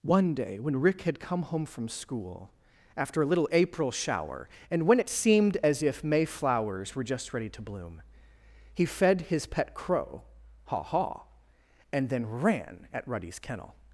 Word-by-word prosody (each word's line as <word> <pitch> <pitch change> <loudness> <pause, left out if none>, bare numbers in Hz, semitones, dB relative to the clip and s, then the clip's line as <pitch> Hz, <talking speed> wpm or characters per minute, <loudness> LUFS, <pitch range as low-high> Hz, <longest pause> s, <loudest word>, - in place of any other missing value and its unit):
One 175 +1 +4
day, 125 -7 -5
when 135 +2 -1
Rick 185 +2 +4
had 165 - -2
come 180 -1 -3
home 160 0 -3
from 120 -5 -8
school, 100 -5 -9 0.5
after 160 - 0
a - - +4
little 170 -1 +3
April 170 +2 +3
shower, - - -4 0.2
and 165 -2 0
when 240 +1 +9
it 235 0 +1
seemed 215 -4 +5
as 150 0 +3
if 145 +1 0
May 155 +1 +4
flowers 110 -10 -2
were 130 -2 -4
just 130 +1 -5
ready 115 -3 -4
to 110 - -14
bloom, 90 -6 -13 0.7
he 175 - +3
fed 185 0 +4
his 160 -10 -2
pet - - -3
crow, - - -3 0.4
Haw - - -3
Haw, - - -2 0.7
and 135 -2 0
then 125 -4 -2
ran 120 - -1
at - - -6
Ruddy's - - -7
kennel. - - -11
150 Hz, 170 wpm, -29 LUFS, 115-175 Hz, 0.7 s, when